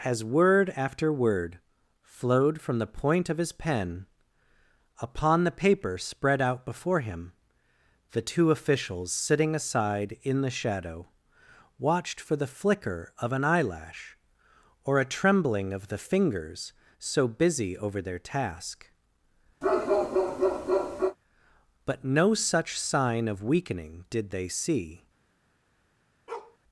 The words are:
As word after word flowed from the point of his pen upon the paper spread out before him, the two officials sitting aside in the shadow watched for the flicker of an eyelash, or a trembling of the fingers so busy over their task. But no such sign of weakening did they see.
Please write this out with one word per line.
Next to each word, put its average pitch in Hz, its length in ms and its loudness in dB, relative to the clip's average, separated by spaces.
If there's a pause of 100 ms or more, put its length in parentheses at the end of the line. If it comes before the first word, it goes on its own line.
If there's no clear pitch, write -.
As 120 200 -2
word 180 520 4
after 139 380 0
word 98 460 0 (420)
flowed 135 580 2
from 123 200 -2
the 107 80 -2
point 175 420 0
of 156 80 -2
his 165 140 -4
pen 95 560 -4 (920)
upon 156 440 2
the 175 80 2
paper 165 480 0
spread 139 420 0
out 127 240 0
before 175 360 -2
him, 90 320 -8 (760)
the 117 100 0
two 165 280 2
officials 101 640 0
sitting 156 400 0
aside 104 720 -2
in 135 180 0
the 135 80 0
shadow 90 600 -6 (680)
watched 165 420 -2
for - 160 -2
the 143 120 -4
flicker 127 720 -2
of 120 120 -2
an 135 120 -2
eyelash, 110 760 -2 (680)
or 139 160 2
a 135 60 2
trembling 131 680 2
of 98 180 -8
the 104 100 -6
fingers 101 760 -2 (240)
so - 300 0
busy 117 500 0
over 101 240 -4
their 87 180 -6
task. - 720 -8 (3000)
But 135 180 -4
no 156 300 4
such - 460 0
sign 117 480 0
of 101 160 -4
weakening 90 680 -2
did 107 200 -2
they 92 180 -4
see. 87 560 -4 (1700)